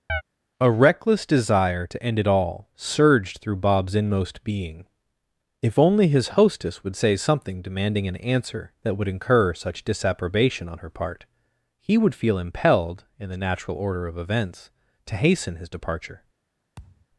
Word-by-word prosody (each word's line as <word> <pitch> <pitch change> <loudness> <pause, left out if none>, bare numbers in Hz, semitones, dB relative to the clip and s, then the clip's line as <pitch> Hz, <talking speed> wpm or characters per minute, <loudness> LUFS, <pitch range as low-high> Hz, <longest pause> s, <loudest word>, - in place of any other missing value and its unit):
A 125 -1 +6
reckless 175 - +4
desire 95 - +2
to 85 - -11
end 115 -3 -1
it 105 - 0
all 95 +1 +1
surged 135 -11 +3
through 105 -1 -5
Bob's 95 0 +1
inmost 105 -3 -2
being. 90 -5 -7 0.8
If 115 +2 0
only 185 +5 +6
his 135 -6 +1
hostess 195 - +2
would 95 0 -8
say 105 -4 +3
something 95 -4 -2
demanding 100 +2 -3
an 90 - -7
answer 125 +1 -4
that 95 - -2
would 105 -1 -4
incur 95 0 +2
such - - -9
disapprobation 90 +1 -1
on 85 0 -13
her 80 - -14
part, - - -8 0.5
he 210 +3 +1
would 210 -5 +3
feel 110 -4 0
impelled, 90 +1 +1
in 100 - -12
the 90 - -9
natural 95 -1 -4
order 95 -3 -4
of 85 0 -10
events, 95 +1 -5 0.3
to 110 - -7
hasten 150 - +1
his 85 0 -14
departure. - - -9
100 Hz, 155 wpm, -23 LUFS, 90-120 Hz, 0.8 s, A